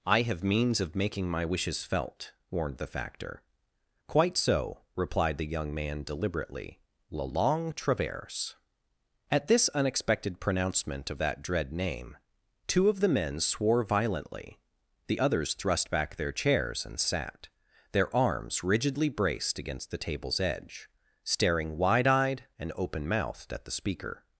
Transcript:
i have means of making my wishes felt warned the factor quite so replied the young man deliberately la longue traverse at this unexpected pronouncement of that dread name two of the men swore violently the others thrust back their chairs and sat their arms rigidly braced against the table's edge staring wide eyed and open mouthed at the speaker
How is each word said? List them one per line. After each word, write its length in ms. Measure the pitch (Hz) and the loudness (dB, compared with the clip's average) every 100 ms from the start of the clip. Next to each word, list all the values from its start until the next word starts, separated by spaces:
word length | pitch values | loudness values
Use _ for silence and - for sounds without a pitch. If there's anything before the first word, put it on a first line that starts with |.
i 180 | - 110 | 4 4
have 200 | 117 90 | 4 0
means 380 | 98 104 123 110 | 2 4 4 2
of 140 | 87 | 0
making 340 | 92 101 101 90 | 0 0 0 -2
my 160 | 85 | 0
wishes 380 | 82 87 - 76 | 0 0 -2 -4
felt 500 | - 92 57 _ - _ _ | -2 -2 -2 _ -18 _ _
warned 280 | 90 76 67 | -2 -2 -4
the 160 | 71 | -8
factor 500 | 69 57 - 50 - _ _ _ _ _ _ - | -6 -8 -10 -12 -12 _ _ _ _ _ _ 0
quite 280 | 151 175 | 2 4
so 460 | - - 85 55 - _ | 2 2 2 0 -8 _
replied 420 | - 87 98 82 73 | -4 0 2 0 0
the 80 | |
young 300 | 78 80 76 | -4 -2 -2
man 280 | 76 76 76 | -2 -4 -4
deliberately 760 | 71 76 101 82 - 67 50 - _ _ _ | -6 -2 -2 -2 -6 -8 -10 -16 _ _ _
la 120 | 76 | -6
longue 500 | 67 73 113 160 165 | -2 0 0 0 -4
traverse 840 | - - 131 76 - - - - - _ _ _ _ _ _ _ | -4 -2 0 -2 -4 -10 -8 -8 -10 _ _ _ _ _ _ _
at 200 | 147 143 | -2 4
this 200 | 233 - | 4 4
unexpected 720 | 196 135 - - 110 101 87 | 2 0 0 0 0 0 -2
pronouncement 680 | - 92 92 - - 69 - | 0 2 2 0 -2 -6 -6
of 100 | 73 | -2
that 240 | 76 67 | -2 -2
dread 320 | 69 87 69 | -2 -2 0
name 440 | 82 92 62 62 64 _ _ _ _ - | -2 -2 -4 -10 -18 _ _ _ _ 0
two 220 | 180 196 | 4 4
of 100 | 196 | 4
the 80 | 196 | 2
men 320 | 123 76 76 | 4 2 -2
swore 440 | - - 107 120 | -4 0 4 4
violently 760 | 107 104 113 82 - - 50 - _ _ _ _ - | 4 2 2 -2 -4 -12 -12 -18 _ _ _ _ -4
the 120 | 110 | 0
others 360 | 139 107 73 | 2 2 0
thrust 360 | - 98 85 - | -2 0 0 2
back 260 | 80 76 - | -2 -2 -4
their 180 | 73 | -4
chairs 500 | - 139 123 60 57 | 0 2 2 0 -6
and 160 | 55 55 | -8 -4
sat 480 | - 87 - - - _ _ _ _ | -2 -2 -4 -10 -20 _ _ _ _
their 200 | 101 92 | 2 2
arms 500 | 127 127 60 57 - | 4 4 2 -4 -2
rigidly 440 | 90 110 139 135 156 | 2 4 2 0 0
braced 500 | 113 95 58 - - | 2 0 2 -4 -6
against 340 | 71 67 - | -6 -8 -6
the 120 | 82 | -6
table's 380 | - 73 67 69 | -4 -4 -4 0
edge 480 | 92 50 - - - _ _ _ | 0 -2 -8 -18 -20 _ _ _
staring 540 | - - 98 82 78 78 | -6 2 2 2 0 0
wide 300 | 90 117 127 | 4 4 4
eyed 380 | 135 135 135 - - | 4 2 -2 -10 -8
and 140 | 82 - | -8 -2
open 320 | 92 80 73 | -2 -2 0
mouthed 460 | 107 64 - - | 0 -2 -8 -10
at 100 | 58 | -10
the 80 | - | -8
speaker 540 | - 101 90 55 - _ | -6 -4 -4 -8 -10 _